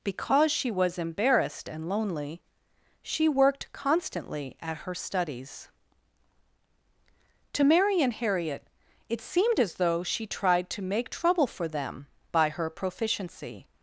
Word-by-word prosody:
Because 275 - +3
she 260 -4 0
was 185 -3 0
embarrassed 200 +10 +1
and 160 +1 -7
lonely 175 -6 -3 0.6
she 315 0 +1
worked 275 -1 +3
constantly 175 - -2
at 160 -1 -5
her 180 +3 -7
studies. 155 -8 -5 1.9
To 285 - +4
Mary 355 +5 +5
and 260 -4 +3
Harriet, 190 - -2 0.4
it 230 0 -3
seemed 420 - +2
as 200 -8 +2
though 170 -1 +1
she 220 +5 -2
tried 180 -2 +1
to 205 - -4
make 205 +6 -2
trouble 340 -4 +2
for 170 -7 -5
them 140 -2 -6 0.2
by 160 -2 +4
her 160 +1 -3
proficiency. 190 +2 -4
190 Hz, 130 wpm, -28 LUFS, 165-270 Hz, 1.9 s, Mary